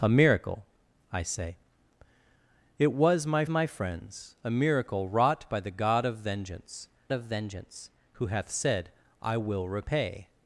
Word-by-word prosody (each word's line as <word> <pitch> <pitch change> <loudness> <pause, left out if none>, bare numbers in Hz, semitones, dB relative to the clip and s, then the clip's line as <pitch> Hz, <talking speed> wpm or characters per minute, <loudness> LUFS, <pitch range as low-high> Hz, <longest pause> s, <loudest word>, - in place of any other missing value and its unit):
a 110 - +6
miracle 130 -4 +6 0.5
I 90 - -1
say 85 0 -4 1.2
it 145 -1 +5
was, 160 +3 +5
my 155 0 +3
my 160 0 +2
friends, 95 - -8
a 115 - -2
miracle 125 -8 +1
wrought 120 +9 +3
by 105 - -1
the 100 0 -8
God 110 +5 +2
of 120 -3 -2
vengeance 100 - -8 0.2
of 125 -3 -2
vengeance, 105 - -8 0.2
who - - -3
hath - - -3
said: - - 0 0.3
'I 115 +1 -1
will 100 -4 -3
repay!' 105 - -3
110 Hz, 145 wpm, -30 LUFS, 100-140 Hz, 1.2 s, a